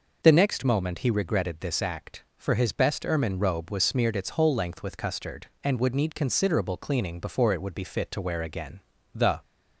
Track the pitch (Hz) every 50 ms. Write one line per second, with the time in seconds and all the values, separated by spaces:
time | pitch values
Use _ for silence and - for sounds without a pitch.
0 | _ _ _ _ - 165 147 160 196 208 - - - 131 117 98 90 90 87 -
1 | - 123 107 104 95 82 113 98 87 87 80 80 - 87 - - 107 92 85 78
2 | _ - - - - _ _ _ - - 123 104 123 107 - - 131 139 - -
3 | - - 160 147 127 104 95 90 101 95 85 82 80 - 107 95 - - - 127
4 | 120 117 98 101 - - - - 160 160 139 113 90 87 85 - - 98 - -
5 | - - - - - 82 67 - - - _ _ - 139 131 110 123 131 117 139
6 | 147 160 - - 147 127 - - 190 196 175 117 90 95 90 - - - 139 131
7 | 101 85 85 85 82 98 - - 123 110 98 80 90 98 85 - 92 - - 117
8 | 90 - - 107 87 90 85 85 82 80 - 80 76 69 80 95 _ _ _ _
9 | _ _ _ 110 117 101 82 - _ _ _ _ _ _ _ _